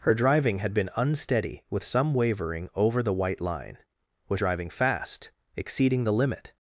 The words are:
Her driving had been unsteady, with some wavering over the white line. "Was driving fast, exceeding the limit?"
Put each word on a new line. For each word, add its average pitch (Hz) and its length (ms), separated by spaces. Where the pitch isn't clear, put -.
Her 113 140
driving 127 440
had 98 140
been 98 220
unsteady, 127 760
with - 140
some 143 300
wavering 95 600
over 117 280
the 101 160
white 95 240
line. 71 380
"Was 95 100
driving 90 340
fast, - 640
exceeding 131 480
the 107 100
limit?" 120 360